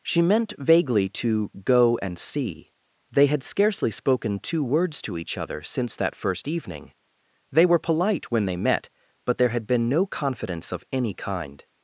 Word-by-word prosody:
She 170 - +2
meant 210 +5 +2
vaguely 140 - +4
to 110 0 -1
go 120 0 +4
and 90 -3 -5
see. - - 0 0.4
They 140 +1 +6
had 145 -1 -1
scarcely 200 - +2
spoken 110 -3 0
two 160 +6 -1
words 155 +4 0
to 90 -5 -5
each 85 - -5
other - - -6
since 120 -3 -1
that - - -2
first - - -3
evening; 120 - -6 0.6
they 165 +5 +6
were 170 -2 +2
polite 170 - 0
when 110 -3 +1
they 90 -1 -2
met, 90 - 0 0.4
but 125 - +1
there 125 -2 +2
had 120 -3 -4
been 120 -1 +1
no 165 +8 +2
confidence 120 - -4
of 90 0 -6
any 125 -6 -2
kind. 85 -10 -7
125 Hz, 175 wpm, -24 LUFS, 105-165 Hz, 0.6 s, They